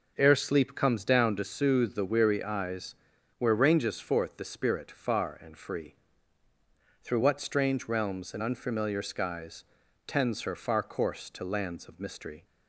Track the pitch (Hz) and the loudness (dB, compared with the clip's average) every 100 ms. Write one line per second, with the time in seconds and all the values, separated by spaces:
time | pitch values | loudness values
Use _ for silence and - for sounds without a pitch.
0 | _ - 139 139 - 143 131 - 135 113 | _ 4 6 6 4 2 2 2 0 2
1 | - 127 113 98 101 - 143 131 117 - | 4 4 4 0 -4 0 2 4 2 0
2 | 95 113 110 104 98 104 92 92 - - | 0 4 4 2 -2 -4 -4 -6 -10 -18
3 | _ _ _ _ 120 107 139 165 117 - | _ _ _ _ 0 4 4 4 2 -4
4 | - 131 87 - - - 123 90 - - | -2 0 0 -6 -12 -4 -2 -2 -6 -8
5 | - 110 85 76 80 80 - 90 76 _ | -2 -2 -2 -8 -16 -16 -8 -8 -8 _
6 | _ _ _ _ _ _ _ _ _ _ | _ _ _ _ _ _ _ _ _ _
7 | - 120 131 139 - 143 135 131 - 113 | -2 2 2 0 -2 0 2 0 -2 -2
8 | 104 95 92 110 113 123 131 110 107 101 | 0 -4 -8 -6 -4 -2 -2 -2 0 -2
9 | 98 - 92 85 82 - _ _ _ _ | -4 -4 -4 -4 -10 -16 _ _ _ _
10 | - 147 127 107 - 87 - 110 - - | -4 0 0 -2 -6 -6 -2 -2 -2 -2
11 | 104 - - - 92 104 92 82 - 80 | -2 -2 -16 -10 -4 -2 -4 -8 -14 -12
12 | 98 - 82 78 _ _ | -12 -10 -12 -14 _ _